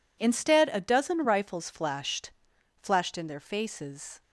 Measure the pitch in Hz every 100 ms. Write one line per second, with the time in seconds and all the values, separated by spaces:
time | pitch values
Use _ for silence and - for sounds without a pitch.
0 | _ _ 226 233 - 311 311 202 180 247
1 | 285 339 262 202 202 175 - - 156 139
2 | 139 - - _ _ _ _ _ - 190
3 | 170 - 165 139 - 208 220 - 143 143
4 | - - _